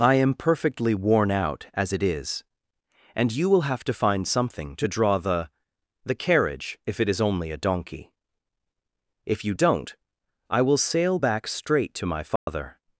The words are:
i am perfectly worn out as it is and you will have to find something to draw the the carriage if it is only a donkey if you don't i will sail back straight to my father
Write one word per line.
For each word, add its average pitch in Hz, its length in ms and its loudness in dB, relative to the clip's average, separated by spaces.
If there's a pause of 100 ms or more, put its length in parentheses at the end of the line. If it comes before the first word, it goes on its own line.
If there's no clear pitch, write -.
i 127 140 6
am 131 180 4
perfectly 135 600 0
worn 101 340 4
out 92 460 -2
as 98 180 -2
it 90 80 -2
is 80 420 -4 (680)
and 117 180 0
you 165 200 0
will 170 180 4
have 127 140 -6
to 127 100 -2
find 101 340 0
something 104 500 -4
to 107 100 -2
draw 101 320 2
the 87 320 -2 (520)
the - 120 -4
carriage 92 720 -2
if 101 120 -6
it 110 80 2
is 101 140 0
only 92 300 0
a 76 120 -8
donkey 90 480 -2 (1160)
if - 180 -4
you 104 80 -2
don't 101 420 0 (580)
i 117 100 2
will 139 160 4
sail 180 400 0
back 113 320 -2
straight - 460 -2
to - 120 -6
my 78 180 -2
father 76 540 -6 (220)